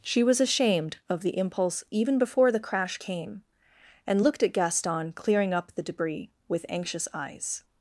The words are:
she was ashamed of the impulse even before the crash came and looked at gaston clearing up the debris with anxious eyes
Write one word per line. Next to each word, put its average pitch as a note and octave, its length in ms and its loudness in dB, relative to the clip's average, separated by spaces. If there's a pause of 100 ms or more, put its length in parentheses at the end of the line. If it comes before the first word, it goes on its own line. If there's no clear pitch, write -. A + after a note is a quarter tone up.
she - 220 0
was B3 180 4
ashamed G3+ 560 2 (100)
of F3 140 -2
the F#3+ 160 -2
impulse F#3 540 0
even A#3 260 2
before B3+ 340 4
the A3 80 0
crash F#3+ 380 -4
came G3 460 -10 (640)
and G3 140 4
looked C4+ 240 4
at F#3+ 100 2
gaston E3 600 0
clearing G3+ 420 2
up F3 180 -4
the F3 100 -6
debris D#3+ 480 -6 (160)
with E3+ 220 -2
anxious F3 460 -6
eyes - 480 -8 (180)